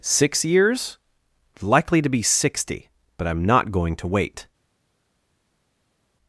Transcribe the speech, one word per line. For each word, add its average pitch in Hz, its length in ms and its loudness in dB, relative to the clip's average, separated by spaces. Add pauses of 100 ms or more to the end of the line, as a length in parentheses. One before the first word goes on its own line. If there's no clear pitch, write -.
"Six - 420 0
years? 190 540 0 (640)
Likely 151 400 2
to 139 80 -2
be 127 140 0
sixty! - 680 -2 (280)
But 85 100 -4
I'm 82 180 -2
not 110 260 2
going 85 260 0
to - 100 -10
wait!" 90 400 -4 (1800)